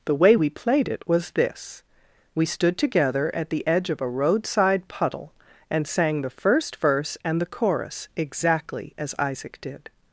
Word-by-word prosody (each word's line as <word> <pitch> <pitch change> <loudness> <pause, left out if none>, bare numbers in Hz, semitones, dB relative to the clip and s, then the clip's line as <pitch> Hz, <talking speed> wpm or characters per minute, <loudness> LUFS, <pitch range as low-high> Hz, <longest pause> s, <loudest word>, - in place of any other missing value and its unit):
The 150 - +1
way 190 +10 +8
we 155 -10 +3
played 250 - +1
it - - -5
was 170 +1 +1
this: - - -3 0.5
we 160 0 +2
stood 175 +2 +1
together 145 - +1
at 160 -1 -4
the 155 - -4
edge 180 +3 +2
of 155 - -3
a 130 - -2
roadside 190 - +2
puddle - - -4 0.4
and 155 -2 -1
sang 155 -4 +1
the 130 -2 -5
first 240 - +1
verse 145 -1 +1
and 165 +1 0
the 175 - -3
chorus 205 -8 -2
exactly 160 +1 -2
as 150 -2 -5
Isaac 135 -2 -4
did. - - -12
165 Hz, 170 wpm, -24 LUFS, 150-190 Hz, 0.5 s, way